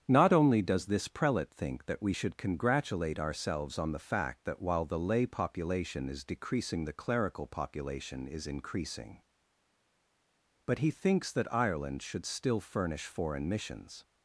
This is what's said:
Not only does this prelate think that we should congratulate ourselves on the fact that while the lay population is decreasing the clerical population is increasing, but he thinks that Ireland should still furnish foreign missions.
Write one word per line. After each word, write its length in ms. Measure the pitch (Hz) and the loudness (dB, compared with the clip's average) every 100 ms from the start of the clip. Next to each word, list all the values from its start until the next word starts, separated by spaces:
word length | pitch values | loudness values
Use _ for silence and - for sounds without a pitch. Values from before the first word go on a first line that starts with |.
| - | 6
Not 260 | 131 185 | 8 8
only 300 | 170 147 113 | 8 8 6
does 240 | 92 92 98 | 4 0 2
this 200 | 101 - | 0 -2
prelate 440 | - 151 110 71 | 0 2 2 -2
think 340 | - 76 65 | -4 -6 -4
that 160 | - - | -6 -2
we 100 | 101 | 0
should 280 | 95 98 - | 0 -2 -2
congratulate 800 | 98 85 120 139 - 95 82 78 | -2 0 2 2 0 -2 -2 -2
ourselves 580 | 78 78 - 78 73 78 | -2 -2 -4 -2 -4 -2
on 140 | 80 | -2
the 80 | 73 | -2
fact 460 | - 107 69 - | -4 -2 -2 -4
that 160 | - - | -8 -4
while 240 | 90 85 | 0 0
the 140 | 78 85 | 0 -2
lay 280 | 90 113 123 | 0 2 0
population 800 | - 87 - 82 92 82 71 67 | 0 -4 -2 -2 0 -2 -4 -4
is 160 | 69 | -6
decreasing 640 | - 92 - 127 - 87 | -8 -8 -2 -4 -2 -4
the 80 | 76 | -4
clerical 540 | - - 120 98 - 73 | -6 -2 0 0 -4 -10
population 800 | - 71 76 69 69 - 65 | -6 -6 -4 -6 -6 -8 -8
is 220 | 65 78 78 | -8 -8 -6
increasing, 760 | 71 - 101 76 - 55 95 _ _ _ _ _ _ _ _ _ _ _ _ _ _ - | -8 -6 -6 -6 -8 -12 -16 _ _ _ _ _ _ _ _ _ _ _ _ _ _ -2
but 140 | 120 | 2
he 100 | 151 | 2
thinks 420 | - 190 190 - | 2 2 2 2
that 180 | 135 110 | -2 0
Ireland 520 | 117 117 78 71 67 | 2 2 2 -2 -4
should 240 | - 95 - | -6 -6 -6
still 340 | - 135 110 | -4 0 0
furnish 460 | - 107 87 76 - | -2 -2 0 -2 -6
foreign 420 | - 80 71 76 | -4 -2 -2 -2
missions. 560 | 104 - 57 50 - - _ | -2 -4 -12 -14 -18 -20 _